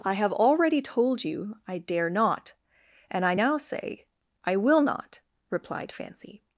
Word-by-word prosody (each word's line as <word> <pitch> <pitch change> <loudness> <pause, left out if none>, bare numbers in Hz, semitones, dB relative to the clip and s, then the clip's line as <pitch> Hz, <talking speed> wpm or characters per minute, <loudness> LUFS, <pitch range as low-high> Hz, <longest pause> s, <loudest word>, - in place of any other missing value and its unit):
"I 195 - 0
have 205 +1 +1
already 300 +6 +4
told 250 -1 0
you 205 +7 -6
I 185 -1 -6
dare 170 -1 -2
not, 215 +5 0 0.5
and 185 0 -1
I 180 - +4
now 245 +11 +3
say 300 0 -6 0.4
I 180 +2 +1
will 295 +10 +5
not," 285 - -2 0.3
replied - - -6
Fancy. - - -14
215 Hz, 155 wpm, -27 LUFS, 185-275 Hz, 0.5 s, will